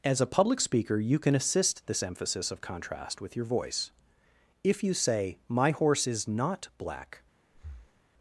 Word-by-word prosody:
As 135 -2 +2
a 130 - +5
public 225 - +3
speaker 110 - +2
you 125 +8 +2
can 145 -1 +3
assist 180 +8 +3
this 110 - -1
emphasis 90 -3 -3
of - - -9
contrast - - -8
with - - -11
your 120 0 -3
voice. 120 +1 -2 0.7
If 200 +3 +2
you 190 -3 +1
say, 105 - +1
"My 125 +4 +3
horse 150 -3 +3
is 110 -4 -2
not 125 - -2
black - - -10
135 Hz, 160 wpm, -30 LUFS, 115-175 Hz, 0.7 s, a